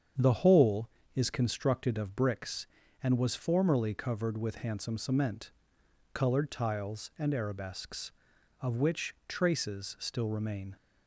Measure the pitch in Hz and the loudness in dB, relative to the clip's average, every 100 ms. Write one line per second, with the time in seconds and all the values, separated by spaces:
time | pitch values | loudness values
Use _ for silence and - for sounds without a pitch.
0 | _ - 127 117 185 185 117 101 113 _ | _ 2 4 6 8 8 8 4 -6 _
1 | _ - 123 - 120 - 139 123 131 110 | _ -2 -2 0 0 0 0 0 -2 -2
2 | 101 101 131 110 - - - _ _ _ | -6 0 0 0 -8 -10 -12 _ _ _
3 | 131 123 123 - - 175 190 135 110 104 | 0 2 0 -2 0 2 4 2 2 -2
4 | - 107 113 110 113 - 143 104 - 113 | -4 -2 -2 -2 -4 -4 -6 -4 -4 -6
5 | - 131 135 101 - _ _ _ _ _ | 0 0 0 -4 -14 _ _ _ _ _
6 | _ - 131 131 151 - 113 107 101 107 | _ -2 2 2 0 -2 -2 -2 -4 -8
7 | - - 151 139 104 98 95 90 - - | -12 -4 -2 0 -2 -4 -8 -8 -10 -12
8 | - _ _ _ _ _ 127 117 151 165 | -12 _ _ _ _ _ -4 0 0 0
9 | - - - - 175 156 - 98 98 - | -8 -12 -12 0 0 0 -4 -6 -10 -10
10 | - - 113 107 107 101 95 95 _ _ | -8 -4 -2 -2 -4 -6 -8 -14 _ _